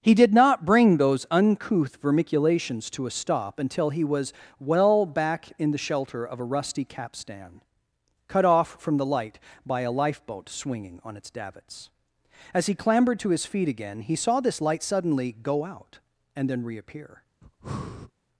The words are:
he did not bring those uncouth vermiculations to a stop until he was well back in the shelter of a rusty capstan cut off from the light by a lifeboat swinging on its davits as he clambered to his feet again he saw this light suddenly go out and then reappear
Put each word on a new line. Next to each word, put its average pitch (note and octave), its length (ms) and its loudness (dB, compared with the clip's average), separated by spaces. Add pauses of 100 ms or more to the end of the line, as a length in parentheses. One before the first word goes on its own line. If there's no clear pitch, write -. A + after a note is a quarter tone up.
he A3 140 6
did A3 180 6
not B3 320 6
bring G#3+ 320 8
those C3+ 320 2
uncouth F#3+ 720 2
vermiculations D3+ 920 0
to C3+ 140 -6
a A#2+ 60 -6
stop A2 480 -4
until D3+ 320 -2
he D#3+ 120 -4
was C#3+ 300 -2 (260)
well G3 460 2
back D#3+ 540 -4
in D3+ 100 0
the D3 80 -2
shelter C3+ 480 -6
of A#2+ 140 -12
a B2 40 -6
rusty C3+ 400 -4
capstan G2 800 -14 (640)
cut F#3+ 160 2
off E3+ 380 2
from D3+ 160 -2
the C#3 80 0
light B2 340 -4 (240)
by B2+ 180 -4
a A#2+ 100 -4
lifeboat C3 580 -4
swinging G#2 540 -10
on A2 120 -14
its G2+ 140 -18
davits - 640 -16 (600)
as F3+ 140 0
he G#3 80 -2
clambered A#3 460 2
to G#3+ 100 -4
his E3 160 0
feet F#3+ 240 -2
again G#2+ 320 -8
he C3 140 -4
saw A#3 240 0
this B3 200 -2
light D#3 220 -2
suddenly D3+ 520 -2
go C#3+ 320 -4
out E3 340 -18 (360)
and C#3 140 -2
then B2 140 -4
reappear A#2 580 -14 (1200)